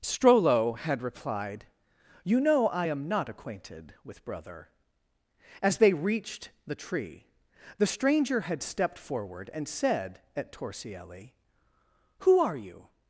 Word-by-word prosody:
Strollo 215 - +5
had 140 -1 -3
replied: 105 -4 -7 0.6
"You 220 +8 +3
know 285 -4 +4
I 175 -3 -2
am 150 -3 -4
not 185 - -2
acquainted 90 -8 -14
with - - -17
brother." - - -12 0.9
As 195 0 +2
they 210 -4 +8
reached 210 +6 -4 0.2
the - - -6
tree - - -8 0.5
the 210 - +4
stranger 270 0 +1
had 170 -5 -5
stepped - - -3
forward 95 -1 -9
and 155 -2 -7
said 275 - -2 0.2
at - - -7
Torsielli: - - -12 0.9
"Who 375 -1 +7
are 320 - +1
you?" 95 -8 -15
175 Hz, 130 wpm, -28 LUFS, -, 0.9 s, they